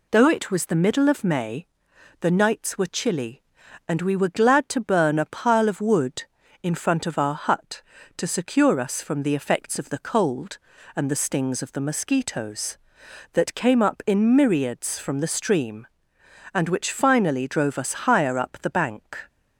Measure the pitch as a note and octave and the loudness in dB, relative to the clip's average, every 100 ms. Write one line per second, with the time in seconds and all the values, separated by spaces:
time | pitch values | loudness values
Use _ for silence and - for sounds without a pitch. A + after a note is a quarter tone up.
0 | _ G#3+ A#3+ E3 - F3+ - E3 F#3 B3 | _ 4 6 4 -2 -4 0 2 2 4
1 | C#4+ C#4+ F#3 C#3+ A2 A#2+ - _ _ _ | 2 2 0 -2 -2 -10 -12 _ _ _
2 | - _ E3+ F3+ G#3+ A3+ - - F#3 - | -20 _ 0 2 2 0 -8 -6 -6 -2
3 | A#3+ D#3+ A#2 B2+ _ _ - - - E3 | -4 -4 -6 -12 _ _ -20 -18 -4 -2
4 | F3+ F#3+ F#3+ - A3+ C#4+ - B3+ A3 F#3 | 0 0 -2 2 4 4 2 -6 0 2
5 | D#3 D3+ D3+ - A#3+ A3+ A3 F#3 G#3+ G3 | 4 2 -2 -4 2 2 2 -2 0 2
6 | B2+ - - _ _ _ F3+ E3+ - E3 | 0 -6 -18 _ _ _ -4 -2 0 0
7 | E3+ D3+ C#3+ D3+ - F3 _ - _ - | -2 -2 -2 -2 -2 -2 _ -20 _ -20
8 | - - F3 - F3 - C#4+ D3 B2 - | -20 -10 -6 -6 -2 2 4 2 -2 -8
9 | - D3 C#3+ C#3+ - - - - - C#3+ | -4 -4 0 -2 0 -2 -2 -10 -8 -10
10 | - A#3 E3 B2+ F3+ - _ - - - | -2 0 0 -2 -10 -16 _ -20 -10 -4
11 | C#3 C#3+ - C#3+ C3 B2 C#3 C#3+ C#3 D3 | -2 -2 -2 -2 -2 -4 -6 -6 -6 -6
12 | - C4+ - C3+ G#2+ G#2 - - _ _ | -2 -2 -2 -8 -8 -8 -10 -12 _ _
13 | - - - - - - A#3+ B3+ G3+ - | -20 -20 -4 -2 -2 0 2 4 2 0
14 | - G3 A3 C4 C4+ D#3+ B2+ A#2 - - | 0 2 4 4 4 2 -2 -4 -8 -8
15 | - C#3 D#3 - - F#3 A#2 G#2+ A2+ _ | -6 -4 -4 -4 0 0 0 -8 -18 _
16 | _ _ _ - - F#3+ E3+ F3+ - - | _ _ _ -20 -8 -4 -2 -2 -4 0
17 | C4+ B3+ F3+ C3 C3+ E3 C#3+ C#3 B2+ - | 4 4 2 0 -2 0 -2 -2 -8 -4
18 | - A3+ C#3 B2+ B2+ - - F#3+ C#3+ G#2+ | 2 2 2 0 -4 -6 -4 -2 -2 -6
19 | _ - - _ _ | _ -18 -18 _ _